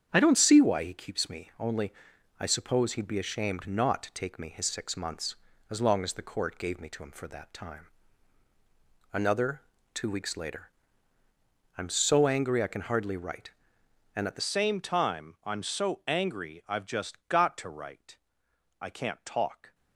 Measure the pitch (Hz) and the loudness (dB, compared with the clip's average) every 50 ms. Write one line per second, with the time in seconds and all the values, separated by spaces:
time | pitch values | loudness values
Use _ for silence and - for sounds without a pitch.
0 | _ _ - 175 269 330 277 - - - 294 294 269 117 90 80 82 87 90 - | _ _ 4 6 8 8 6 6 8 10 10 10 10 8 4 0 -2 -6 -8 -10
1 | - - 98 - - - 87 82 85 - - - 110 117 113 110 107 98 - - | -12 -10 -6 -6 -6 -6 -6 -12 -12 -16 -10 -6 -4 -2 0 0 -2 -4 -6 -14
2 | - - - _ _ _ _ _ 95 101 - - - - 131 127 123 113 - - | -20 -20 -20 _ _ _ _ _ -2 0 0 -2 0 0 2 2 2 2 0 -6
3 | 104 95 107 98 92 - - 117 107 101 95 87 87 101 98 104 120 135 - - | -4 -2 -4 -4 -2 -4 -4 -2 -2 -2 -2 -4 -4 -4 0 2 2 2 0 -2
4 | - - _ - 92 90 - - 80 78 - - - - - 87 - - - 95 | -6 -14 _ -8 -8 -8 -8 -10 -12 -12 -8 -4 -4 -4 -4 -4 -8 -8 -6 -6
5 | 87 80 78 80 - - - - - - - _ _ _ 110 104 120 113 104 98 | -6 -6 -6 -6 -8 -8 -8 -10 -20 -20 -20 _ _ _ -4 2 4 4 4 4
6 | 90 90 - - - - - 113 92 82 - - - 90 90 - 80 78 - - | 2 -4 -6 -8 -12 -8 -4 -4 -4 -4 -4 -4 -6 -6 -4 -6 -10 -14 -12 -14
7 | 80 73 73 - - 76 - 73 78 _ - - 101 85 76 78 85 - _ _ | -14 -16 -14 -14 -14 -12 -12 -14 -16 _ -14 -12 -12 -12 -12 -14 -18 -20 _ _
8 | _ _ _ _ _ _ _ _ _ _ _ _ _ _ _ _ _ _ _ _ | _ _ _ _ _ _ _ _ _ _ _ _ _ _ _ _ _ _ _ _
9 | _ _ - 101 101 101 104 120 123 127 147 147 _ _ _ _ _ _ _ - | _ _ -4 0 2 2 2 2 0 -2 -2 -8 _ _ _ _ _ _ _ -6
10 | - 110 98 98 95 - - - 82 76 - - - - _ _ _ _ _ _ | -4 -4 -4 -4 -6 -6 -8 -6 -8 -8 -8 -10 -16 -18 _ _ _ _ _ _
11 | _ _ _ _ _ _ _ _ _ _ _ _ _ _ _ - 92 90 - - | _ _ _ _ _ _ _ _ _ _ _ _ _ _ _ -10 -8 -4 0 0
12 | - - 147 147 147 139 131 135 139 127 123 120 107 95 - 107 - - 117 113 | 4 6 6 6 6 6 4 0 0 2 2 0 0 0 -4 -8 -2 0 0 0
13 | 101 101 95 90 85 87 - - _ - _ _ _ _ _ _ _ _ _ _ | 2 0 -6 -6 -6 -8 -10 -10 _ -20 _ _ _ _ _ _ _ _ _ _
14 | _ _ _ 107 101 98 - - - - - 202 208 214 208 190 - - 180 175 | _ _ _ -2 -2 -2 -4 -4 -6 -2 0 0 2 2 0 -2 -4 0 2 2
15 | 156 113 87 78 76 80 85 _ _ 104 104 104 101 - - - 202 196 165 - | 2 2 0 -4 -10 -14 -20 _ _ -6 -4 -4 -4 -6 -4 -2 -2 -2 -2 -4
16 | _ - 147 175 190 185 127 98 87 78 78 85 _ - 104 107 98 - 123 110 | _ -2 0 0 0 -2 -4 -6 -8 -10 -10 -18 _ -6 -6 -6 -4 -4 -4 -4
17 | 98 - - _ _ _ - 170 175 - - - - 90 76 76 73 71 69 _ | -4 -4 -12 _ _ _ 4 4 4 4 0 -6 -14 -12 -12 -10 -12 -12 -14 _
18 | _ - - _ _ _ _ _ _ _ _ _ _ _ _ _ - 92 _ - | _ -20 -20 _ _ _ _ _ _ _ _ _ _ _ _ _ -12 -12 _ -6
19 | 131 110 85 - _ - - 120 104 - - _ - - _ _ _ _ _ | -6 -6 -6 -6 _ -6 -2 0 0 0 -2 _ -20 -20 _ _ _ _ _